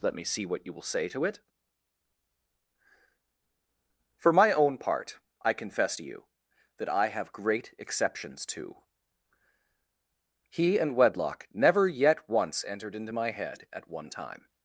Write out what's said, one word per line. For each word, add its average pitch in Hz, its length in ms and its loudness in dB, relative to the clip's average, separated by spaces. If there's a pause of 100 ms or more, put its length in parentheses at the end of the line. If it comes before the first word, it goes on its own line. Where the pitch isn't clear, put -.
Let 101 140 0
me 85 80 -8
see - 220 -4
what 87 200 -4
you - 80 -10
will 80 80 -12
say 87 280 -2
to 135 160 -4
it. 202 140 -4 (2750)
For 170 160 4
my 202 180 6
own 147 260 4
part, - 420 -4 (240)
I 113 100 2
confess 104 420 -2
to - 80 -12
you, 65 220 -12 (520)
that 98 120 -4
I 101 200 2
have 104 240 -6
great 110 440 -2
exceptions - 680 -4
to. - 300 -10 (1700)
He 175 280 2
and 151 180 0
wedlock 90 580 4
never 175 340 4
yet 147 420 2
once 101 360 0
entered 101 300 -8
into 110 180 -8
my 117 200 -4
head 92 400 -8
at - 160 -14
one 78 220 -10
time. 60 380 -14 (180)